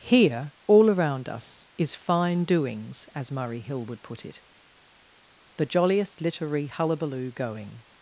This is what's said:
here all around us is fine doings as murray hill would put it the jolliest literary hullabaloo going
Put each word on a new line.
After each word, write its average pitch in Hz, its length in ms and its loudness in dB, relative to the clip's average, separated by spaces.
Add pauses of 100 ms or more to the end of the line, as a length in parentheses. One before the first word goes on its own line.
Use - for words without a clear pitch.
here 147 500 4 (120)
all 214 240 8
around 147 400 0
us - 380 -12 (100)
is 156 160 0
fine 175 520 0
doings 127 680 -2
as 139 180 -8
murray 120 300 -6
hill 123 240 -8
would 113 160 -12
put - 240 -14
it - 160 -16 (1120)
the 160 100 -2
jolliest 185 560 0
literary 151 460 -4
hullabaloo 143 720 -4
going 110 480 -8 (180)